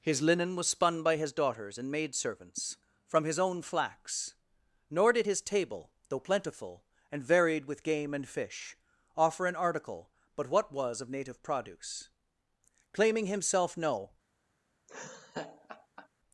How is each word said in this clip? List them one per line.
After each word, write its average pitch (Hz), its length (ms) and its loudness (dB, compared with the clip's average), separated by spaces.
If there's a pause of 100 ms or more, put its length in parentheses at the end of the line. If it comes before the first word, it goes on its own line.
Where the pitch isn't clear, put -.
His 143 200 0
linen 175 340 4
was 175 120 -2
spun 170 360 2
by 160 120 4
his 151 160 -2
daughters 113 460 -2
and 131 140 -6
maidservants, 135 840 -6 (280)
from 160 180 4
his 151 140 -2
own 185 240 0
flax; - 720 -4 (560)
nor 202 240 6
did 226 140 2
his 202 160 0
table, 120 500 -2 (180)
though 135 120 -2
plentiful, 147 640 -4 (260)
and 147 120 -8
varied 160 420 4
with 143 180 -8
game 147 320 -2
and 139 120 -6
fish, - 500 -8 (400)
offer 160 280 2
an 180 120 0
article 156 540 -2 (260)
but 135 120 -2
what 202 220 2
was 127 300 -2
of 123 80 -10
native 131 340 -8
produce. - 680 -6 (840)
Claiming 220 340 4
himself 185 500 0
no 127 360 -2 (2250)